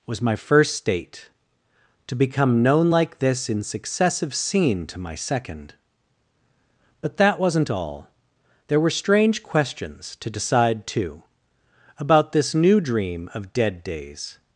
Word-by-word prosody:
Was 115 -1 -7
my 115 -2 +1
First 150 +6 +4
State 85 - -5 0.8
to - - -7
become 135 -2 +2
known 155 +7 +4
like 165 -1 +1
this 130 -1 -1
in 105 -2 -3
successive 170 - -2
scene 140 - 0
to 90 - -12
my 85 -3 -10
Second? 75 -1 -7 1.3
But 150 0 -7
that 200 -3 +4
wasn't 165 -5 +1
all. 75 -6 -7 0.6
There 150 0 +2
were 165 +2 +3
strange 210 +7 +2
questions 130 - -4
to - - -8
decide, 115 +1 0
too, - - -5 0.8
about 155 0 +4
this 150 +1 +1
new 180 +7 +5
dream 95 - -4
of 100 -4 -11
dead 105 -8 -1
days. 75 -3 -10
130 Hz, 135 wpm, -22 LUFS, 105-160 Hz, 1.3 s, new